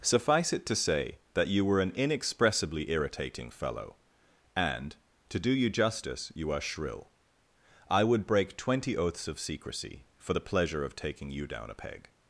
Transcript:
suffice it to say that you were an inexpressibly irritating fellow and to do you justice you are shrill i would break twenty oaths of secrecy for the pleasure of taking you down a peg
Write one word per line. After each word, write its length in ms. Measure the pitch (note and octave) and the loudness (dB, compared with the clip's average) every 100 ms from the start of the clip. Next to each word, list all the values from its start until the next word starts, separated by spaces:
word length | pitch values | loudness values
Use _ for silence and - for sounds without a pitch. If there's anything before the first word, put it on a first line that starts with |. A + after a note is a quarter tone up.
suffice 500 | - A#2+ - D#3 E3+ | 4 4 4 2 2
it 140 | F3 | -2
to 100 | - | -2
say 440 | A2+ - D2+ C2 - _ | 0 2 2 0 -8 _
that 120 | F2 F2 | 0 2
you 160 | G2 | 4
were 160 | G2 G2 | 4 4
an 120 | F#2 | 2
inexpressibly 920 | A2 C#3 C#3+ - - A2+ - E2 D#2 D2 | 0 0 0 -4 2 4 4 -2 -4 0
irritating 600 | D#2+ C#2+ - C2+ - A#1+ | 0 0 -4 -6 -8 -12
fellow 460 | - C2+ G#1+ G1+ - _ _ _ _ _ | -6 -6 -6 -10 -16 _ _ _ _ _
and 400 | F2+ E2 A#1+ C#2 - _ _ _ | -2 0 -2 -8 -14 _ _ _
to 100 | G2 | -2
do 120 | A#2 | 2
you 180 | C3+ A#2 | 2 2
justice 600 | G2+ A2 - C2+ B1 - | 2 2 0 -8 -8 -10
you 180 | - D2+ | -6 -2
are 100 | C#2+ | -2
shrill 480 | - - D2 G1+ - _ _ _ _ _ _ - - | -4 -6 -6 -8 -14 _ _ _ _ _ _ -20 0
i 140 | F#2+ | 4
would 220 | A2 A#2 | 6 4
break 300 | G2 G#2 F#2+ | 4 4 4
twenty 400 | - - C3 C3 | -2 -2 0 0
oaths 320 | G#2+ F2 - - | 0 0 -2 -8
of 120 | D2+ | -8
secrecy 680 | - D2+ - - - - - _ | -6 -6 -8 -10 -10 -14 -20 _
for 160 | - | -2
the 100 | F2 | -2
pleasure 440 | - F#2+ E2 D#2 | 0 0 2 0
of 100 | C#2 | -4
taking 360 | - D#2 C#2+ C#2+ | -4 -8 -6 -8
you 160 | C#2 C#2+ | -6 -6
down 240 | A1+ G#1+ | -8 -10
a 40 | |
peg 360 | A1 - - - _ | -12 -12 -14 -20 _